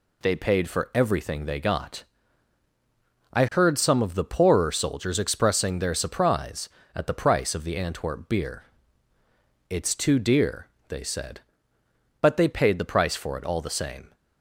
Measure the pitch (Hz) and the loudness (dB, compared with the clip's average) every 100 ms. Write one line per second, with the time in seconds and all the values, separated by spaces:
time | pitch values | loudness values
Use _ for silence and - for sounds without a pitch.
0 | _ _ 95 87 - 95 85 92 - 120 | _ _ -2 -2 2 0 0 -4 -2 0
1 | 120 92 - 78 73 73 104 85 - - | 2 0 -2 -6 -6 -4 -2 -2 -6 -16
2 | - _ _ _ _ _ _ _ _ _ | -18 _ _ _ _ _ _ _ _ _
3 | _ _ _ 120 127 - 175 147 - 127 | _ _ _ 0 0 4 2 2 2 2
4 | 104 87 85 - 180 120 80 - - - | 2 -2 -4 4 6 6 4 -2 -4 -4
5 | 92 90 98 - 110 98 98 92 90 82 | -4 -2 -2 2 2 2 -2 -2 -2 -2
6 | - - 180 85 - - - _ _ - | -4 0 2 2 -4 -12 -14 _ _ -8
7 | - - 143 87 67 82 80 82 87 - | -6 0 2 2 0 -6 -4 -4 -4 -4
8 | 85 71 - 110 69 65 _ _ _ _ | -6 -8 -2 -2 -2 -10 _ _ _ _
9 | _ _ _ _ _ _ _ 90 - - | _ _ _ _ _ _ _ -4 -4 -2
10 | - 139 104 139 90 - - _ _ 69 | 2 2 4 4 2 -2 -18 _ _ -10
11 | - - 67 - _ _ _ _ _ _ | -8 -8 -10 -16 _ _ _ _ _ _
12 | _ _ 151 151 165 - 117 90 - 101 | _ _ 2 4 0 4 2 2 0 2
13 | 80 - 78 67 78 85 80 - 69 65 | 2 -2 -6 -6 -4 -4 -4 -6 -8 -10
14 | 64 _ _ _ | -18 _ _ _